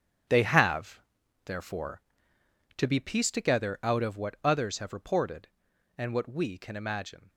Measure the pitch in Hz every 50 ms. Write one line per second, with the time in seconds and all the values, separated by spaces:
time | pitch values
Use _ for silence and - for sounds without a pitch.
0 | _ _ _ _ _ _ 123 120 110 101 - 165 117 90 78 78 98 - - -
1 | _ _ _ _ _ _ _ _ _ - 92 90 - - 98 87 76 71 - -
2 | _ _ _ _ _ _ _ _ _ _ _ _ _ _ _ - 143 127 139 135
3 | - - - 220 240 - - 233 - - 131 113 107 101 98 - - 117 117 117
4 | 117 110 101 104 104 101 - _ - 147 156 147 123 104 - - 107 98 - 98
5 | _ - 190 180 131 80 82 73 - _ _ _ _ _ _ _ _ _ _ -
6 | 123 120 117 120 117 - 120 160 180 110 92 - - - 107 104 107 107 107 101
7 | 98 - - - - - _